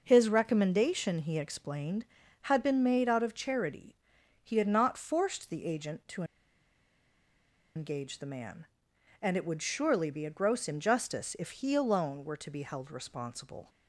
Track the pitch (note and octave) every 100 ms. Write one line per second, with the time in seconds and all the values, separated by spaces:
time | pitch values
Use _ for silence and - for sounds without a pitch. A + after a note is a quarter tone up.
0 | - B3 A3 A3 A3 A3 G3 F#3 C4+ F#4
1 | - E3+ D#3 D#3 C#3+ - - C#3+ D3 G3+
2 | - _ _ _ - C#4 C#4 C4+ B3 B3
3 | B3 A#3 A#3 - - C4 E3 - - _
4 | _ _ _ _ - A3 G#3 G#3 B3+ -
5 | - D#4+ F#4+ - - D#3+ E3+ D#3+ D3 D#3+
6 | - - E3+ _ _ _ _ _ _ _
7 | _ _ _ _ _ _ _ D#3+ D3+ C#3+
8 | C#3 - C#3 C3+ A2+ A#2+ - _ _ _
9 | _ _ G3+ F#3 D#3+ D#3 - - D#4 A3
10 | D#3 D3 D3+ D3+ G3+ A#3+ - D3 G3+ A#3
11 | - A#2 - - E3+ - C4+ C#4+ B3+ G3
12 | D3+ C#3+ C#3+ D3 - C#3+ C#3 C#3 C3+ C3
13 | - B2+ A#2+ B2 - - - _